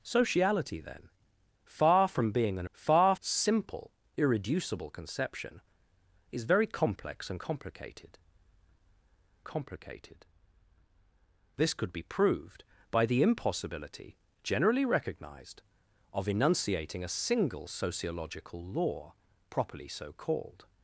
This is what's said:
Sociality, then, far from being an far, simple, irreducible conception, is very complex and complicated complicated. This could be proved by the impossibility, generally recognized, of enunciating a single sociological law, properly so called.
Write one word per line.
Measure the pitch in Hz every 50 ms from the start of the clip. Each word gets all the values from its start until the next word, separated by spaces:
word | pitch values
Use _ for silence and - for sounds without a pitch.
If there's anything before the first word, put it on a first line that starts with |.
| _
Sociality, | - - 233 247 - - 180 180 196 214 190 139 - - 80
then, | 73 - - 73 - - _ _ _ _ _ _ _ _ _ _ _
far | - - - 156 160 175 190 196
from | 185 - 151 117 110
being | 104 123 117 104 95
an | 92 87 92
far, | _ - - - 156 170 185 190 190 -
simple, | - - - - - 214 220 220 190 - - - - - _ _ _ _ _
irreducible | - 151 139 120 104 92 104 143 185 - - 107 82 80 76
conception, | - - 80 - - - 135 - - - - - - 110 _ _ _ _ _ _ _ _ _ _ _ _ _ _
is | - 123 113 123
very | 175 208 220
complex | 214 - - 160 120 95 - - 76 71 _ - -
and | 92
complicated | 87 - - 160 - - 95 - - 71 57 - - - - - _ _ _ _ _ _ _ _ _ _ _ _ _ _ _ _ _ _ _ _ _ _ _ _ _
complicated. | _ - - 156 139 - - 73 - - - - - - - - - _ _ _ _ _ _ _ _ _ _ _ _ _ _ _ _ _ _ _ _ _ _ _ _ _ _
This | - 156 160 -
could | - - 90 -
be | 85 80
proved | _ - - 202 190 - 73 76 - - - - _ _ _ _ _
by | - 113 117
the | 113 123 123
impossibility, | 151 220 233 - - 107 90 - - 80 82 78 76 71 - - - - - _ _ _ _ _ _
generally | - 98 107 156 208 240 262 277
recognized, | 247 208 156 - - 80 _ 76 73 73 69 62 - - - _ _ _ _ _ _ _ _ _ _
of | - 98 95
enunciating | 101 98 104 127 156 175 - - - 98 82 78 - - 92 90
a | 90
single | - - - - 240 247 190 123 - 73 82
sociological | - - - - 90 85 - - 85 85 85 80 76 - 80 - - - 87 85
law, | 90 104 151 180 147 76 76 73 80 _ _ _ _ _ _ _ _
properly | - 139 117 - - 71 71
so | 71 - - - 73
called. | - - - - 160 - - - - - - _ _ _